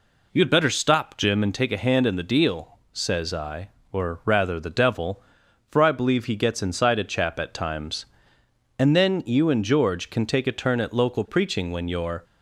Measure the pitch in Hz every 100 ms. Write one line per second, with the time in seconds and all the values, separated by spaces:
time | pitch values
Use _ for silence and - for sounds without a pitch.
0 | _ _ _ 151 180 - 147 - - 156
1 | - - 104 104 104 98 131 101 120 131
2 | 123 92 85 127 156 82 76 - _ -
3 | - 90 82 82 76 78 98 _ _ 95
4 | 87 82 - 107 92 85 80 82 123 98
5 | 85 98 _ _ _ _ _ 151 156 127
6 | 123 127 113 104 117 - 95 87 123 110
7 | 90 - 85 - 80 - 82 78 78 -
8 | - _ _ _ _ _ _ - 135 165
9 | 190 185 123 123 160 123 101 151 110 87
10 | - - 110 135 127 - 127 123 110 117
11 | 123 117 104 180 196 - 90 87 87 87
12 | 85 85 _ _